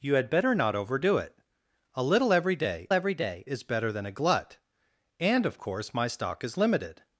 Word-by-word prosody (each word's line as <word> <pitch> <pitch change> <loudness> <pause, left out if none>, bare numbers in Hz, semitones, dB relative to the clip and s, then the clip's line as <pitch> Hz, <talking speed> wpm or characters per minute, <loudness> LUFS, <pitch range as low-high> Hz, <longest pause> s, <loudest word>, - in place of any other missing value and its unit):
"You 140 0 +1
had 130 -1 +2
better 185 +11 +3
not 110 - +1
overdo 135 - +1
it. - - -7 0.6
A 130 - -3
little 215 - +4
every 180 +1 +3
day 160 -2 -4
every 195 +1 +2
day 90 - -5
is 135 -2 -6
better 115 -2 -2
than 105 -1 -6
a 100 - -8
glut; - - 0 0.6
and, 230 +8 +3
of - - -3
course, 110 - -7
my 120 0 0
stock 120 +1 -6
is 125 +7 -6
limited." 215 +3 0
135 Hz, 200 wpm, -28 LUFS, 115-190 Hz, 0.6 s, little